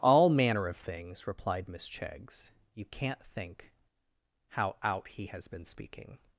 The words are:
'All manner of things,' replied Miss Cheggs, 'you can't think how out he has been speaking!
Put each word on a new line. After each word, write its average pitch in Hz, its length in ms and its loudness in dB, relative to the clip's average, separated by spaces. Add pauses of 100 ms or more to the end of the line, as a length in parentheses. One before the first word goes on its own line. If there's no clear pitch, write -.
'All 147 280 10
manner 117 380 4
of 87 100 -6
things,' 87 500 -10
replied 92 420 -4
Miss 87 180 -8
Cheggs, - 640 -12 (220)
'you 107 120 -10
can't - 380 -6
think - 520 -12 (760)
how 101 340 -2
out 95 260 -2
he - 180 -8
has 92 200 -8
been 87 200 -10
speaking! - 540 -12 (180)